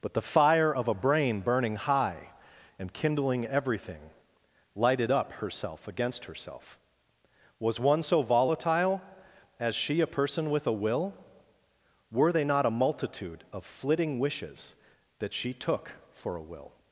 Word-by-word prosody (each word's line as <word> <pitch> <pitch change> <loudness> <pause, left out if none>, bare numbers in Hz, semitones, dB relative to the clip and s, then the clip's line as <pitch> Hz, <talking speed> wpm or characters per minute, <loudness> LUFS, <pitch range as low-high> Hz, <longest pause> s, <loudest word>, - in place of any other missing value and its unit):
But - - -7
the - - 0
fire 155 0 +5
of 125 -3 -2
a - - +3
brain 130 0 +2
burning 120 0 +1
high 140 +5 0 0.5
and 95 -1 -9
kindling 135 -3 0
everything 110 - -3 0.7
lighted 120 +2 +3
up 140 - +1
herself - - -7
against 120 0 -4
herself. - - -13 0.8
Was 115 +1 -1
one 145 +5 +4
so 160 0 +3
volatile 165 +9 +2 0.6
as 115 -1 -1
she 145 +7 +1
a 160 - +3
person 140 +2 -1
with 150 0 0
a - - +2
will? 115 - -1 1.0
Were 170 - +4
they 165 -3 +2
not 140 0 +2
a - - +4
multitude 110 - -2
of - - -11
flitting 155 -1 -1
wishes 145 +3 -4 0.4
that - - -6
she 125 +1 -3
took 125 - -4 0.2
for - - -7
a 80 - -9
will? 85 +2 -16
130 Hz, 145 wpm, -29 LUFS, 115-150 Hz, 1.0 s, fire